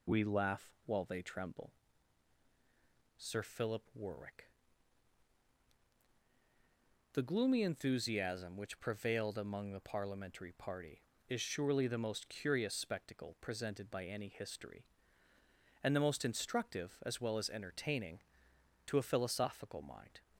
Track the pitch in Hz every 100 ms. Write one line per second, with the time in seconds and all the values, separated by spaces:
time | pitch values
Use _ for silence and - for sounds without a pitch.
0 | - 107 104 101 98 98 - - - 104
1 | 87 90 90 - 90 - - _ _ _
2 | _ _ _ _ _ _ _ _ _ _
3 | _ _ - 117 - - 113 110 - 113
4 | 101 67 - - - _ _ _ _ _
5 | _ _ _ _ _ _ _ _ _ _
6 | _ _ _ _ _ _ _ _ _ _
7 | _ - 123 190 262 254 196 156 139 127
8 | 117 107 92 90 90 95 104 - - 107
9 | 117 113 107 104 101 101 101 98 - 104
10 | 101 98 95 - 90 - - 92 82 -
11 | _ _ _ 123 - - 143 139 123 117
12 | 110 104 - - 147 135 104 - - 98
13 | - - 78 - - 113 113 104 104 95
14 | 90 104 101 - 101 - - - - _
15 | _ _ _ - _ _ - - 135 143
16 | 147 143 123 110 - 240 - 95 87 -
17 | - - 120 110 104 110 92 - - 143
18 | 90 85 _ - - _ _ _ - 139
19 | - 131 120 - 123 - - 85 71 55
20 | - - _